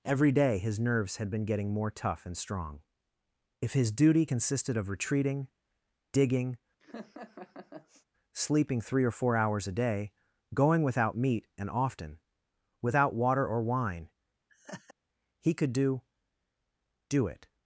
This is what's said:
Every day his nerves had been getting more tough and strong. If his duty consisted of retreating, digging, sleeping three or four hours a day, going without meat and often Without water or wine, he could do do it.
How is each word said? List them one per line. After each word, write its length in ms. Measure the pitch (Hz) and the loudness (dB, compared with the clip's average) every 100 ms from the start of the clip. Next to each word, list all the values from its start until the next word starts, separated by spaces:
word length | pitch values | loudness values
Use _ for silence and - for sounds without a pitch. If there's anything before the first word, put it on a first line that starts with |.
Every 280 | 123 135 147 | 0 4 4
day 260 | 131 139 98 | 6 4 2
his 220 | 110 104 | -2 0
nerves 380 | 120 117 98 - | 0 0 0 -4
had 120 | 104 | -4
been 160 | 107 | -2
getting 280 | 107 104 101 | -2 -2 0
more 180 | 104 107 | -2 -4
tough 340 | - 107 85 | -4 -4 -4
and 100 | 90 | -8
strong. 460 | 85 - 98 80 73 _ _ _ _ _ _ _ _ | -10 -6 -6 -8 -12 _ _ _ _ _ _ _ _
If 120 | 120 | -2
his 180 | 139 117 | 0 0
duty 340 | 107 156 160 | 4 4 6
consisted 540 | 156 123 - 139 - 113 | 2 -2 -2 -4 -2 -4
of 120 | 98 | -4
retreating, 600 | 98 - 143 139 139 139 _ _ _ _ _ _ | -6 -2 0 0 -4 -8 _ _ _ _ _ _
digging, 440 | 135 135 127 127 123 _ _ _ 226 208 - 220 - 180 - - 151 _ _ _ _ _ | 2 2 2 -2 -8 _ _ _ -16 -16 -18 -18 -18 -18 -18 -18 -20 _ _ _ _ _
sleeping 480 | - - 151 143 123 | -10 0 0 2 -2
three 240 | - 131 | 0 2
or 80 | 123 | 2
four 240 | - 123 113 | 2 0 2
hours 320 | 107 104 98 | 2 0 -2
a 40 | |
day, 380 | 95 123 101 104 _ _ _ _ | -2 0 -2 -6 _ _ _ _
going 300 | 104 147 165 | 2 4 4
without 340 | 147 - 110 110 | 2 2 0 2
meat 300 | 131 113 _ - | 0 0 _ -10
and 120 | 101 | -6
often 480 | 95 131 - 78 73 _ _ _ _ _ _ | -2 -4 -4 -14 -14 _ _ _ _ _ _
Without 320 | 120 143 143 | 0 2 2
water 320 | 117 123 131 | 2 2 2
or 160 | 117 113 | 0 -2
wine, 480 | 113 127 113 85 82 _ _ _ _ _ - - - - _ _ _ _ | 0 0 -2 -6 -12 _ _ _ _ _ -14 -14 -16 -20 _ _ _ _
he 140 | 165 | -2
could 220 | 170 147 | 0 0
do 280 | 123 139 131 _ _ _ _ _ _ _ _ _ _ _ | 2 0 -2 _ _ _ _ _ _ _ _ _ _ _
do 180 | 139 101 | 0 0
it. 220 | - - _ | -4 -20 _